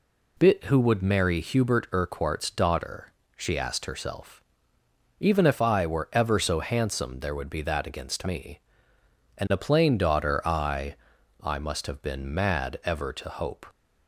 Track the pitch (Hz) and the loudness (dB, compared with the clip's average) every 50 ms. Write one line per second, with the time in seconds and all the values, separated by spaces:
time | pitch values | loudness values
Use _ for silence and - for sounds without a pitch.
0 | _ _ _ _ _ _ _ - 160 190 - - - - 139 131 120 117 113 95 | _ _ _ _ _ _ _ 6 6 6 6 4 0 2 4 4 6 4 2 2
1 | 90 95 101 98 92 90 87 82 80 - - 131 131 123 120 117 - - - 92 | 2 2 4 4 4 4 2 0 -2 0 2 2 4 4 2 0 0 0 0 0
2 | 90 - - - 82 76 78 - - - - - 95 87 85 82 - - - - | 0 -2 -2 -4 -2 -2 -2 -4 -6 -8 0 0 2 2 2 0 -2 -6 -12 -16
3 | - - _ _ _ _ _ - - - 82 69 65 62 - - - - 67 - | -16 -20 _ _ _ _ _ -8 -4 -2 -2 -2 -2 -4 -6 -6 -8 -8 -10 -8
4 | - - - - - - - - _ _ _ _ _ _ _ _ _ _ _ _ | -8 -8 -10 -10 -16 -20 -20 -20 _ _ _ _ _ _ _ _ _ _ _ _
5 | _ _ _ _ - 190 214 196 180 147 131 - 117 117 110 98 87 82 80 80 | _ _ _ _ 2 4 4 6 6 4 4 4 2 2 4 2 2 0 -2 -4
6 | 78 _ - 117 117 113 110 101 - - 87 80 - - 117 117 113 101 - - | -4 _ 0 0 2 4 2 2 2 0 0 -2 -2 -2 -2 -2 0 -2 -2 -4
7 | 71 62 65 65 67 73 73 71 69 69 78 80 71 80 78 73 71 - 73 - | -6 -6 -8 -8 -6 -6 -6 -6 -8 -8 -8 -6 -4 -2 -2 -2 -4 -6 -10 -12
8 | 65 - - - - 95 90 71 - - 76 _ _ _ _ _ _ _ _ _ | -10 -8 -10 -6 -6 -6 -6 -6 -8 -14 -18 _ _ _ _ _ _ _ _ _
9 | _ _ _ _ _ _ _ - 101 101 98 95 - - 147 160 165 156 131 98 | _ _ _ _ _ _ _ -6 -2 -2 -2 -2 0 0 2 4 4 2 2 2
10 | 92 80 76 73 73 73 71 - - 82 82 78 73 73 71 69 69 71 - _ | 2 2 2 2 0 0 -2 0 0 -2 -2 0 -2 -2 -4 -4 -6 -8 -12 _
11 | _ _ _ _ _ _ _ _ - - 73 71 73 76 73 - - - 69 69 | _ _ _ _ _ _ _ _ -6 -6 -6 -4 -4 -6 -6 -6 -6 -8 -10 -6
12 | - 73 67 67 67 67 71 87 98 101 87 69 65 65 - - - 87 82 71 | -6 -8 -6 -6 -8 -4 -2 -2 0 0 0 0 -2 -6 -8 -6 -4 -4 -4 -4
13 | - - - - - - - - 82 69 - _ - - _ _ _ _ _ _ | -4 -8 -8 -10 -12 -12 -8 -6 -6 -8 -8 _ -20 -20 _ _ _ _ _ _
14 | _ | _